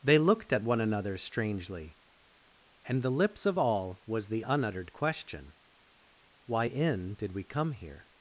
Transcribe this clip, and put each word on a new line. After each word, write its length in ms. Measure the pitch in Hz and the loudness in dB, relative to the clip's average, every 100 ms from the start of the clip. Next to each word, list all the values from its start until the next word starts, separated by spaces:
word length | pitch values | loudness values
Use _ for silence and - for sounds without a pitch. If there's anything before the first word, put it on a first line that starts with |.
They 140 | 135 151 | 6 6
looked 340 | 160 220 - | 6 4 2
at 120 | 113 | 0
one 180 | 113 117 | 2 2
another 360 | 110 107 101 95 | 2 0 -2 -6
strangely, 800 | - - 110 101 85 90 80 - - _ - - - - - _ | -4 -2 -2 -2 -6 -10 -12 -16 -20 _ -20 -20 -20 -20 -20 _
and 160 | - 131 | -2 0
the 100 | 127 | 0
lips 340 | 131 208 208 | 2 2 2
of 140 | 202 185 | 0 2
all 440 | 127 104 92 92 - | 2 2 0 -8 -4
was 220 | 110 101 | -4 0
the 140 | 110 | -4
unuttered 520 | 117 143 113 92 87 | 0 0 0 -2 -10
question: 600 | - 151 156 - 80 69 - - _ - _ - - - _ | -4 -4 -4 -10 -14 -14 -20 -20 _ -20 _ -20 -20 -20 _
"Why 200 | - 113 | -4 0
in 520 | 117 127 160 101 92 | 0 0 0 0 -4
did 180 | 101 101 | -6 -6
we 100 | 95 | -6
come 280 | 92 143 160 | -6 -2 -2
here?" 360 | 110 82 71 - - | -4 -12 -16 -20 -20